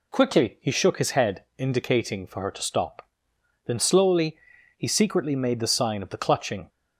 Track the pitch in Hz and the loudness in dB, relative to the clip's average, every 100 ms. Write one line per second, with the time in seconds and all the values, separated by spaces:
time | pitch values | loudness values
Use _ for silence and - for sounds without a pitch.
0 | _ - 262 175 113 - 139 - 190 - | _ 2 4 4 2 -2 -4 0 0 0
1 | 135 143 113 95 _ - 131 127 - 123 | 0 2 2 0 _ -6 -2 -2 0 0
2 | - 101 92 - 95 - - 120 82 - | 0 -8 -8 -8 -8 -6 -4 -4 -4 -8
3 | _ _ _ _ _ _ - 117 - 185 | _ _ _ _ _ _ -8 -4 2 4
4 | 190 175 160 - _ - _ _ 120 - | 4 2 0 -6 _ -20 _ _ -4 0
5 | 208 180 143 135 127 120 110 - 117 104 | 2 0 -2 -2 -2 -2 -2 0 -2 -4
6 | 95 - - 147 - 101 85 _ _ | -8 -6 0 0 -2 -10 -12 _ _